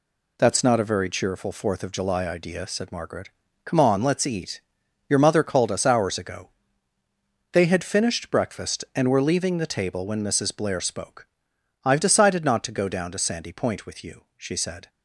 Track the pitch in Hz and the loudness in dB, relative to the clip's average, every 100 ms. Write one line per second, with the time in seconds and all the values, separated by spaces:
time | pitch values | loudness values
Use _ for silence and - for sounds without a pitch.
0 | _ _ _ _ 120 - 131 117 107 104 | _ _ _ _ 0 2 2 2 2 0
1 | 92 - 101 90 101 - 110 92 95 95 | -2 -2 -4 -4 -8 -4 -4 -4 -6 -4
2 | 95 90 90 85 87 85 90 - 92 87 | -2 -2 -4 -6 -10 -10 -8 -8 -10 -10
3 | 82 87 95 _ _ _ - 165 131 98 | -10 -12 -14 _ _ _ 0 4 4 4
4 | 131 135 147 104 82 - _ _ _ _ | 0 -2 -2 -4 -8 -14 _ _ _ _
5 | _ 139 151 160 - 139 113 98 135 120 | _ 6 6 6 2 2 2 2 2 4
6 | 95 - 90 92 - _ _ _ _ _ | 2 -4 -8 -14 -16 _ _ _ _ _
7 | _ _ _ _ _ 175 175 180 - 202 | _ _ _ _ _ 4 4 2 2 2
8 | 233 - - 120 92 - 92 - - - | 2 -2 0 0 0 -6 -8 -8 -6 -2
9 | 127 135 143 180 185 175 160 - 92 92 | 2 2 2 0 0 -4 -4 -4 -4 -4
10 | 95 107 104 - 95 - 104 90 - - | -4 -4 -2 -2 -4 -4 -4 -2 -4 -8
11 | 85 - - _ _ _ _ _ 131 143 | -14 -18 -20 _ _ _ _ _ 0 2
12 | 190 - 202 185 151 113 - 107 98 95 | 4 6 6 4 0 0 -2 -4 -2 -4
13 | 87 92 - 82 85 - 127 98 - - | -6 -6 -6 -6 -10 -4 -4 -4 -10 -14
14 | 85 - _ _ - 90 - 87 - _ | -14 -16 _ _ -8 -6 -6 -10 -20 _